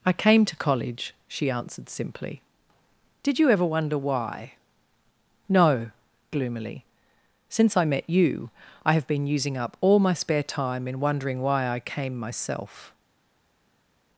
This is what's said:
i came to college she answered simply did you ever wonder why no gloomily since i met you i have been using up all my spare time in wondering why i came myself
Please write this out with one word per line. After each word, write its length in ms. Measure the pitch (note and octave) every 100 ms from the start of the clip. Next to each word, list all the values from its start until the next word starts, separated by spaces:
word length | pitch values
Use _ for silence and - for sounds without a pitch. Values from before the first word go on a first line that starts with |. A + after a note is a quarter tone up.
i 80 | F#3
came 320 | F3+ G#3+ A3
to 100 | G#3
college 580 | - D#3 C3 B2 A#2+ - _ _
she 240 | - C#3
answered 360 | B2 - - A#2+
simply 540 | - A#2+ - - - _ _ _ _ _ _ _ _
did 140 | - C4
you 140 | D#4
ever 140 | G3
wonder 340 | F3 D#3 D#3 D3
why 540 | C#3 C3 A2 F2+ A#2+ _ _ _ _ _ _ _ _ _ -
no 440 | F#3+ E3 B2+ A2+ _ _ _ _
gloomily 540 | D3+ B2 A#2 A2 A2+ _ _ _ _ _ _ _
since 280 | - A3 G3
i 80 |
met 240 | D#3 C#3 -
you 400 | F3 E3 - - _ - -
i 100 | D#3
have 120 | D#3+
been 220 | - C#3+ C#3+
using 300 | D3 C#3 C3
up 200 | A#2+ -
all 200 | F#3 G3+
my 160 | F#3+
spare 260 | E3+ - D3+
time 460 | C#3+ - C3 B2+ B2+
in 120 | C3
wondering 400 | C#3+ D3 C3+ B2+
why 300 | C3+ C#3 B2+
i 100 | B2
came 380 | - - C3+ B2+
myself 760 | A2+ A#2+ - C3 G2 - - _ _ _ _ _ _ _ _ _ _ _ _